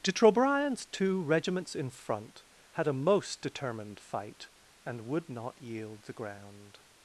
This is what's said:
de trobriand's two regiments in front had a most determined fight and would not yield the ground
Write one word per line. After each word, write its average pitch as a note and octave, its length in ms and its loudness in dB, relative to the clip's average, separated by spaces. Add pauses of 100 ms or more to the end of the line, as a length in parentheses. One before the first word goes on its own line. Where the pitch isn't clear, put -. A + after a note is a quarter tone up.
de F#3+ 80 2
trobriand's C4 760 4
two F#3+ 340 0
regiments E3 540 0
in C3 160 -4
front - 520 -6 (280)
had D#3+ 140 0
a D3+ 60 4
most D3+ 480 2
determined A2 580 -6
fight - 500 -8 (360)
and A#2+ 220 -8
would D#3 240 -4
not A#2+ 280 -8
yield A2 460 -10
the - 80 -14
ground G2+ 640 -12 (280)